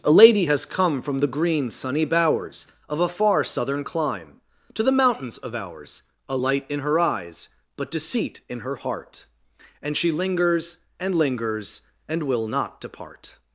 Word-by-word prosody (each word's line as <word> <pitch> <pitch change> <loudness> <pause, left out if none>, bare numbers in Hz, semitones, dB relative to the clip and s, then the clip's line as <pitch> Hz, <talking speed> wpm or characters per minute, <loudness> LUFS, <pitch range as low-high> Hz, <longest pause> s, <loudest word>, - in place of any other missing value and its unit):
A - - +2
lady 210 +3 +10
has 145 -1 +3
come 170 -9 0
from 140 -2 -3
the 145 +1 +2
green 150 -1 0
sunny 140 +7 0
bowers 165 0 +1 0.2
Of 150 +2 -4
a 175 - +3
far 200 -5 +2
southern 140 +4 -2
clime, 110 - -4 0.3
to 220 - 0
the 265 - +3
mountains 245 - +2
of 120 -2 -9
ours; 100 -6 -7 0.2
A 135 - -3
light 135 +1 0
in 145 0 -3
her 150 +3 +1
eyes, 85 - -2 0.3
but - - -5
deceit - - +3
in - - -7
her - - -5
heart, - - -7 0.6
And 150 +1 -3
she 170 -1 +4
lingers, 175 -1 0 0.2
and 185 0 -1
lingers, 115 -9 -1 0.3
and 160 0 -2
will 120 -5 -1
not 110 - -3
depart. - - -12
150 Hz, 170 wpm, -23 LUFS, 130-170 Hz, 0.6 s, lady